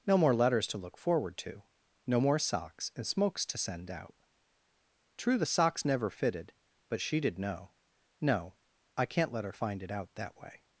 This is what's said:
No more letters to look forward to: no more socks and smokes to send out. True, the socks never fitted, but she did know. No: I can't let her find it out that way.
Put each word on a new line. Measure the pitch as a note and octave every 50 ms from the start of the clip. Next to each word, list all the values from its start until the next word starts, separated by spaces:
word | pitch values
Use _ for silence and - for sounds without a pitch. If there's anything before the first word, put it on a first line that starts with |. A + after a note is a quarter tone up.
| _
No | - F#3+
more | F#3 E3 C#3+ A#2+
letters | A#2 A#2+ C3 B2+ A2 G2+
to | - -
look | G2+ F2+ F2+ -
forward | - - E3+ F3 D#3 G#2+ F2 E2
to: | - - F#2 - G2+ - _ _ _ _ _ _ _ _
no | - B2 A#2+
more | C3 C#3 C#3+ D3+
socks | - - - E2+ E2 D#2+ _ - - - _
and | - G#2+
smokes | - - F#3+ G3+ G3 - - -
to | - -
send | - - - F2+ E2+ F2+ F#2
out. | F#2 E2 - - _ _ _ _ _ _ _ _ _ _ _ _ _ _ _ _ _ _ _ _ _
True, | - - A#3+ B3+
the | A3+ E3+
socks | - - - E3 E3 - - -
never | C#3+ C#3 B2+ A#2 G2
fitted, | - - C#3+ B2 F#2 E2+ E2 - _ _ _ _ _ _ _ _
but | A#2 A2
she | - - D#3 D#3
did | D3+ A#2 F2
know. | F#2 G2 G2+ F#2+ - F#2 - _ _ _ _ _ _ _ _ _ _
No: | D#3 D3 A#2+ F#2 E2+ F#2 _ _ _ _ _ _ _ _ _
I | - B2+
can't | - - F3 E3 -
let | - A2+ G#2
her | G2 -
find | - A#2 G#2+ G2+ F#2+ F#2+
it | F2
out | G#2 G2+ F#2 - _
that | - G#2 - -
way. | - - - - - _ _ _ _